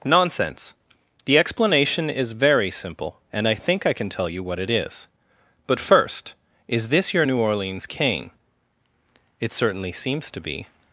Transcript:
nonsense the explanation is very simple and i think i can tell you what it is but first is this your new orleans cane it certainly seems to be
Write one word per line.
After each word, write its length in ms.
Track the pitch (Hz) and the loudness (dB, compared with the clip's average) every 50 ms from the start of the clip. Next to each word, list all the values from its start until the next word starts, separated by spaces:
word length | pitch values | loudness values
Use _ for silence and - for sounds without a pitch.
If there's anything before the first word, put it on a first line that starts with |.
| - | 4
nonsense 680 | 131 156 180 180 170 - - 98 78 73 - - - - _ _ _ _ _ _ _ _ - _ | 4 4 4 4 2 0 0 -2 -2 -2 -10 -18 -20 -20 _ _ _ _ _ _ _ _ -10 _
the 120 | - 139 | 4 6
explanation 720 | 151 170 - - - 226 208 175 143 143 - - - 160 151 | 6 6 4 0 0 2 4 4 4 2 2 0 -2 -2 -2
is 220 | - 127 131 113 | -2 -2 -4 -4
very 400 | 110 110 139 147 147 127 101 92 | -2 2 4 4 4 4 2 0
simple 480 | - - - 90 80 - 78 78 - _ _ _ | -4 -6 -10 -10 -8 -8 -8 -8 -8 _ _ _
and 160 | - 104 107 | -4 -2 0
i 60 | 110 110 | 0 0
think 320 | - - - 180 196 - | 0 0 -2 -2 0 0
i 80 | 170 135 | -2 0
can 160 | - 113 98 | 0 -4 -6
tell 180 | - - 92 | -4 -4 -4
you 140 | 85 85 92 | -4 -4 -6
what 180 | 92 90 90 87 | -6 -6 -4 -4
it 120 | 95 101 | -2 0
is 360 | 117 107 82 - - - - _ _ _ _ _ _ _ _ _ _ _ _ | 0 0 -2 -4 -10 -16 -20 _ _ _ _ _ _ _ _ _ _ _ _
but 120 | - 131 - | -2 -2 -2
first 540 | - - 196 160 92 - - - - - - _ _ _ _ _ _ | 4 4 4 4 4 0 -6 -10 -12 -14 -18 _ _ _ _ _ _
is 220 | - 120 117 110 113 | -2 -2 -2 0 2
this 240 | 139 175 185 - - | 0 0 0 2 0
your 140 | 175 156 | 2 2
new 160 | 135 131 120 | 2 2 2
orleans 440 | 113 107 104 104 95 95 95 92 - | 2 2 2 0 -2 -4 -6 -8 -10
cane 460 | - - - 151 131 98 69 60 - _ _ _ _ _ _ _ _ _ _ _ _ _ _ _ _ _ _ _ _ _ _ | -12 -4 -2 0 0 0 -2 -6 -12 _ _ _ _ _ _ _ _ _ _ _ _ _ _ _ _ _ _ _ _ _ _
it 120 | 120 110 | -6 -6
certainly 380 | - - 123 110 92 95 95 92 | -2 0 0 0 0 -2 -6 -6
seems 400 | 87 - - 131 135 156 - - | -6 -6 -6 -4 -4 -4 -6 -10
to 100 | - 98 | -12 -10
be 280 | 80 80 71 - 98 - _ _ _ _ | -10 -8 -10 -10 -12 -16 _ _ _ _